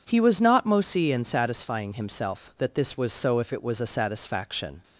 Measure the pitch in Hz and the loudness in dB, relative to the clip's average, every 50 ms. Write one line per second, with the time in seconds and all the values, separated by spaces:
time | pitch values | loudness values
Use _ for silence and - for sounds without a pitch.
0 | _ - 233 226 226 240 208 170 233 233 247 254 - 214 208 202 190 - - 185 | _ 2 2 6 6 6 6 6 6 6 6 4 4 4 2 2 2 2 0 0
1 | 165 151 131 123 120 - - 131 120 117 117 - - - 117 110 104 101 101 117 | 2 2 2 0 -2 0 0 0 0 0 -2 -6 -6 -6 -4 -4 -4 -6 -6 -6
2 | 107 98 - - 117 98 95 - - - _ - 139 127 _ - 139 - - - | -8 -8 -6 -6 -6 -6 -6 -8 -12 -20 _ -4 -4 -2 _ -2 -2 -2 -2 -4
3 | 127 113 - - - 131 120 120 117 - 135 104 - 120 117 104 120 110 - 127 | -4 -4 -4 -2 0 0 2 2 0 -2 -6 -6 -4 -4 -4 -2 -4 -4 -2 -2
4 | 110 104 107 - - - - 95 92 _ - - - 76 69 82 _ _ _ | -2 -2 -2 -6 -8 -6 -6 -6 -6 _ -8 -8 -8 -8 -12 -14 _ _ _